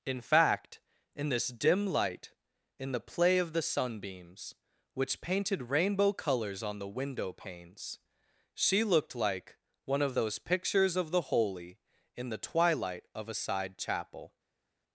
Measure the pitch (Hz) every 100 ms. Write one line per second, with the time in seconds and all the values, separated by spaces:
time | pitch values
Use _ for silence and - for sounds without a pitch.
0 | - 131 - 156 147 101 - - _ _
1 | _ - 147 123 - 120 151 190 208 131
2 | 101 92 - _ _ _ _ _ 135 123
3 | - - 175 185 170 160 - - 127 110
4 | 98 92 87 92 - - _ _ _ 131
5 | 131 - - 190 196 175 120 143 190 196
6 | 202 196 - 127 104 98 107 104 98 107
7 | 139 117 98 92 101 87 87 101 - -
8 | _ _ _ _ _ - - 202 220 170
9 | - 120 107 95 - - _ _ - 143
10 | 143 123 110 - - 180 - 202 190 175
11 | 160 175 147 123 107 92 87 90 _ _
12 | _ - 127 110 - 160 170 147 95 90
13 | _ 110 107 110 - 98 95 95 - 92
14 | 85 78 73 _ _ _ _ _ _